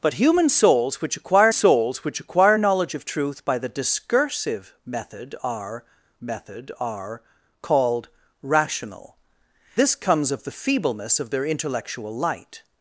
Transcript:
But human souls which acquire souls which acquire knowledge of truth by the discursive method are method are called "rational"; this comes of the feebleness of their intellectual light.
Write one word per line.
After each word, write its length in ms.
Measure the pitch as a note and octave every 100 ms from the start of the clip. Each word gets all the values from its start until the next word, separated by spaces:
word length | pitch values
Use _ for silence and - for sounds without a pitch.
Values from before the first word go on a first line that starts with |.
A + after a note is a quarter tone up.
But 140 | D#3
human 340 | B2 C#4 F4 D#4+
souls 500 | - G3+ B2+ B2+ -
which 160 | D#3
acquire 380 | - - F#3+ A3
souls 520 | G#3+ G3 B2+ A2+ C3
which 160 | D#3 -
acquire 400 | - F3+ G3 G#3+
knowledge 380 | G#3 F#3+ E3+ C#3+
of 100 | -
truth 400 | D#3 C#3+ C#3 -
by 140 | B2+
the 100 | A#2+
discursive 1040 | C#3 B2+ - - A#3+ C#4+ - D#3 G#2+ G2 _ B2+
method 500 | A#2+ G#2 G2+ C3+ -
are 420 | B2+ A2+ G2+ A#2 _ _ _ _
method 520 | A#2+ G#2+ - G2+ C3 -
are 440 | A#2+ G#2 G2 A#2 _ _ _ _
called 480 | - D3 B2 A#2+ A2+ _ _ _
"rational"; 720 | C3+ D3+ - - A2 F#2 F#2+ _ _ _ _ _ _ -
this 180 | C#4
comes 360 | - G3 D#3+ C#3
of 120 | C3+
the 80 | -
feebleness 680 | - - C4+ D3+ G#2+ G#2+ -
of 100 | A#2+
their 160 | C3+
intellectual 680 | C#3+ D#3 D3+ B2 - - G#2+
light. 520 | A2+ E3 G2+ - - _ _